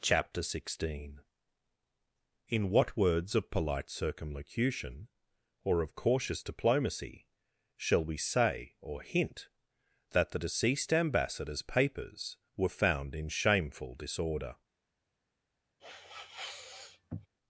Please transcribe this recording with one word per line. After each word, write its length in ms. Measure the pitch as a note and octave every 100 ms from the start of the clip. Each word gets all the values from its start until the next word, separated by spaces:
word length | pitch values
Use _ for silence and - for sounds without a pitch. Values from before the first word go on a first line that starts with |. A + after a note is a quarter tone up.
CHAPTER 380 | - E2 - F2
sixteen 800 | - E2 - - D#2+ D2 D2 D2 _ _ _ _ _ _ _ _ _ _ _ _ _
In 240 | A2+ G2
what 260 | G#2+ - -
words 380 | F#2+ E2+ F#2
of 160 | F2+ -
polite 360 | G2 D#2 C#2 -
circumlocution, 1160 | - D#2+ - D#2 C#2+ C#2 - B2+ - B1+ B1+ - _ _ _ _ _
or 200 | G2 F2
of 120 | D#2
cautious 460 | - A#2 C3 - -
diplomacy, 840 | - - A2+ C#3 B2 - A#1 - _ _ _ _ _ _
shall 300 | - F#2 D#2+
we 100 | D#2
say, 640 | - B2+ A#2 B1 B1 _
or 220 | - C#2+
hint, 480 | - C3 - - - _ _ _ _ _ _
that 180 | F2+ E2+
the 80 | E2+
deceased 560 | E2 - A#2 C#3 -
ambassador's 680 | D#3+ E3 G#2+ C2 - - D2
papers 760 | - B2+ C#3 - - - - - _ -
were 220 | F#2 -
found 380 | G2 D2+ C#2 D2+
in 120 | D#2
shameful 680 | - G#2+ G2+ D2+ - C2 B1+
disorder. 600 | C#2+ - E2 D2+ B1+ B1 _ _ _ _ _ _ _ _ _ _ _ _ - - - - - - - - - - - - _ - - _